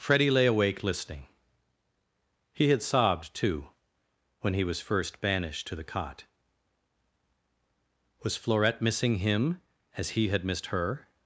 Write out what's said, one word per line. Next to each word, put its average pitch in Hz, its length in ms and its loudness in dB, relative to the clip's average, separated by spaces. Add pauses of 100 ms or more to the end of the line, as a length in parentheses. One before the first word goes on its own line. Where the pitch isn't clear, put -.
Freddy 143 300 4
lay 131 160 6
awake 104 360 2
listening. 82 440 -6 (1200)
He 147 180 2
had 135 120 4
sobbed, 101 540 0
too, 80 320 -2 (720)
when 98 160 -2
he 98 80 0
was 87 180 -2
first - 400 -4
banished 92 500 -4
to - 80 -8
the 80 80 -10
cot. - 420 -10 (2000)
Was 110 140 -4
Florette 110 460 0
missing 113 320 0
him 107 440 0 (380)
as - 140 -6
he 107 180 0
had 95 160 0
missed 92 220 -4
her? 98 400 -4 (200)